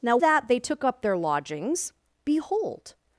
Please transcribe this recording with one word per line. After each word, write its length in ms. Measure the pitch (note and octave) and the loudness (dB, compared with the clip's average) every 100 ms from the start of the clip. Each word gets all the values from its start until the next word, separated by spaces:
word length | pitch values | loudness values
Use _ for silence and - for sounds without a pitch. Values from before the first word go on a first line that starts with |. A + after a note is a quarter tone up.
Now, 160 | A#3 A#3+ | 2 4
that 260 | D#4 D4+ A3+ | 4 2 2
they 120 | B3 | -2
took 260 | - D4+ | 0 -2
up 160 | C4 B3 | -2 0
their 160 | G#3 F#3 | -2 0
lodgings, 760 | D#3+ D3 C#3+ D3+ G3+ E4+ - _ _ _ | 0 -2 -4 -8 -4 -4 -6 _ _ _
behold! 720 | - D#4 - G#4+ C4 - - _ _ | -2 -2 0 -4 -4 -8 -16 _ _